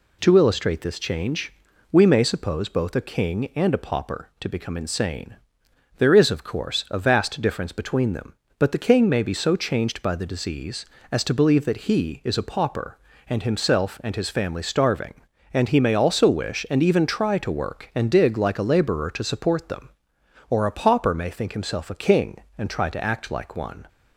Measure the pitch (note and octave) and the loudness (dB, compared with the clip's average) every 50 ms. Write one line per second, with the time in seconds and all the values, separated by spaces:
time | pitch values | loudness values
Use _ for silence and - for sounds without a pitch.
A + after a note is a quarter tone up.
0 | _ _ _ _ - F3+ F3+ F#3+ E3 A#2 F#2+ - - G2 E2 D#2+ - F2 - - | _ _ _ _ 4 6 8 8 6 6 2 0 -2 -2 -4 -2 -4 -8 -8 -6
1 | - - F#2 D#2+ F2 A#2 D3+ - - - _ _ _ _ _ _ _ _ - E3+ | -6 -4 -4 -2 -2 -4 -4 -4 -8 -10 _ _ _ _ _ _ _ _ 6 6
2 | G3+ G3 D3 A2 A#2+ - - - - G2 D#2+ D#2 D#2+ - - F2 E2+ F2 - C3 | 8 8 6 6 4 2 -2 -4 -4 -4 -4 -4 -6 -4 -2 -2 -2 0 -2 -4
3 | - - - - G2+ E2 E2+ G2+ C3 - _ C#3+ F3+ G3 C#3+ - - - - C#2 | -6 -4 -4 -2 -2 -2 -2 -4 -4 -4 _ -2 -2 -2 -2 -4 -6 -6 -6 -6
4 | - - - - - _ _ _ - F#2+ - F2+ - - E2+ E2+ D#2+ D#2+ - - | -4 -6 -10 -12 -12 _ _ _ -8 -8 -8 -6 -8 -8 -8 -8 -6 -6 -4 -4
5 | A#2 F2+ C#2+ A#1 G1+ - - - _ _ _ _ _ _ _ _ _ _ _ _ | -2 -4 -4 -8 -12 -16 -20 -20 _ _ _ _ _ _ _ _ _ _ _ _
6 | B2+ C3+ E3+ G#3 E3 - F#2 E2 - - - E2 - - - - - - - G2 | 4 6 8 8 6 6 0 -6 -6 -8 -6 -6 -6 -4 -6 -8 -6 -4 -6 0
7 | F#2+ C3 B2+ A2+ - - - - A2+ G#2 - - F2+ E2+ - - - - - C3 | 2 4 4 4 2 -2 -6 -2 -2 -2 -2 -2 -8 -8 -8 -10 -8 -2 -2 0
8 | B2+ A2+ F2 - - - _ _ _ _ _ _ C#3+ C#3 - D3 - - A#3+ B3+ | 0 0 -2 -4 -8 -14 _ _ _ _ _ _ 0 0 0 -2 4 4 4 6
9 | A#3 G3+ C#3 A#2+ A2 G#2 G2 - - D#3+ F3 F#3+ - - C#3 A#2 A2+ A2+ - - | 6 4 2 0 0 -2 -4 -2 0 0 0 0 -2 -2 -2 0 0 -2 -4 -4
10 | - F#2+ F2 E2+ F#2 E2+ F#2 F2 - F#2 D#2 C#2 C2 F2 B2 - - _ _ - | -4 -4 -2 -2 -6 -8 -8 -8 -6 -8 -8 -8 -10 -10 -10 -12 -14 _ _ -20
11 | - - - B2 - - B2+ C3 D3 D#3 D3+ C#3+ C#3 B2 G#2+ - - - G#3+ F3 | -10 -6 -4 -4 -2 0 2 2 4 4 4 4 2 0 -4 -4 -2 0 0 0
12 | F2 D#2+ C#2 - _ B2 A2 A#2 - - - G3 F3 C#3+ - - - - - _ | 0 -2 -6 -6 _ -4 -2 -2 -4 -4 -2 -2 -2 -2 -2 -8 -10 -10 -14 _
13 | _ _ _ - _ - A#2+ A2 - A#2+ G#2+ G2 - - C3 G2 F#2 G2 - - | _ _ _ -20 _ -6 -6 -2 -2 -2 -2 -2 0 2 2 2 0 -2 -6 -10
14 | - A2+ G2 A2 F#2 - - B2 G2+ F2 E2 E2+ E2 - - D3 C3+ B2+ G#2 - | -10 -8 -6 -6 -6 -4 -2 -2 -2 -2 -4 -6 -6 -4 0 2 2 2 0 -2
15 | - - - - _ _ _ _ _ _ - C3 B2+ B2 C#3+ C#3+ B2+ A#2 A2 G#2 | -6 -14 -14 -20 _ _ _ _ _ _ 0 0 0 4 4 4 4 4 4 4
16 | A#2 E3 - - A#3 F3 G#2 D2+ A1+ G#1 - - - - C#3+ C3+ D#3 F3+ E3+ F3+ | 2 2 4 4 4 4 4 2 -4 -6 -6 -8 -6 -2 0 2 4 4 4 2
17 | D#3+ - - - A3 G#3+ G#3 F#3 - - D#2+ C#2+ C2+ G1+ - - - - _ B2 | 2 0 -2 -4 -2 -2 -2 -2 -4 -4 -4 -4 -6 -6 -8 -14 -20 -8 _ -2
18 | A#2 A2+ C#3+ F#3+ F#3 B2+ A2 A2 G2+ G2+ G2+ - G2+ A2 D3+ F3+ E3 C3 F2 D2+ | 0 2 4 4 4 4 2 2 0 0 0 -2 0 2 2 2 2 0 -2 -4
19 | D2+ E2+ - - G#2+ - - - - E3+ E3 D#3+ - - - - - - _ _ | -4 -6 -6 -8 -6 -6 -6 -2 -2 -2 -2 -2 -4 -10 -12 -12 -12 -20 _ _
20 | _ _ _ _ _ _ _ - - _ B2 A2 G#2+ G#2 - - - A3 A#3 A#3 | _ _ _ _ _ _ _ -20 -6 _ 0 0 0 0 -2 2 2 2 2 4
21 | - G#2 F2 E2 E2+ F2+ - - A2+ F#2 - G#2+ G2 - - F#2+ - - G2 _ | 2 0 -2 0 -4 -6 -6 -6 -8 -6 -6 -8 -6 -6 -6 -8 -8 -8 -12 _
22 | - - G3+ D#3 F#2 G1+ - - - _ _ - A2+ F#2+ - - G2 E2+ - - | 2 4 4 4 4 -2 -10 -18 -20 _ _ -8 -6 -6 -2 -2 -4 -4 -4 -4
23 | - G#2+ A2+ - - - - - - - - - C#2+ A1 G1+ - - - _ _ | -4 -4 -4 -6 -6 -8 -8 -8 -8 -10 -10 -10 -10 -10 -12 -16 -20 -20 _ _
24 | _ _ _ | _ _ _